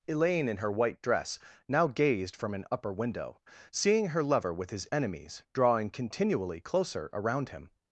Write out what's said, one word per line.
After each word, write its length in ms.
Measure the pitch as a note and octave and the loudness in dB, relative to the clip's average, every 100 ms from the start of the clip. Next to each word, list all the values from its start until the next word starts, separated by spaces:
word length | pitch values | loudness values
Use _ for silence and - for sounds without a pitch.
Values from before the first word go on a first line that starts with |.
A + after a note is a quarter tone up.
| - | -2
Elaine 420 | D#3 E3 F3 C3 | 2 2 4 0
in 80 | G2 | 0
her 140 | G#2+ | -2
white 300 | G#2 A#2 - | 2 0 0
dress 360 | B2 G2+ - - - - - | 0 0 0 -12 -14 -20 -2
now 180 | C#3+ | 0
gazed 500 | E3 A#2+ D3 G#2+ F#2 | 2 4 2 2 -2
from 200 | - G#2+ | -4 -4
an 100 | G2 - | -4 -4
upper 200 | B2 G#2+ | -4 -4
window, 480 | F#2+ A#2+ G2 B1+ - - - - | -2 -4 -4 -8 -12 -20 -20 -12
seeing 380 | - G3+ A3 G3+ | 0 2 4 2
her 160 | D#3+ | 0
lover 300 | C#3+ C3+ F#2 | 2 2 2
with 160 | E2+ F#2 | -4 -4
his 180 | G2+ - | -6 -4
enemies 500 | D3 A#2+ D#2 D2+ - _ | -2 -2 -4 -12 -18 _
drawing 360 | - B2 A#2 G#2+ | 4 4 4 0
continually 720 | - A#2+ - G#3 C#3+ F#2 E2+ | -6 -8 0 0 2 -2 -6
closer 500 | - F3+ F3+ F#2 D2+ | -2 0 0 -4 -6
around 380 | G#2 G#2+ C3+ C3 | -4 -2 -2 -4
him. 200 | D#2 D2 _ _ | -10 -16 _ _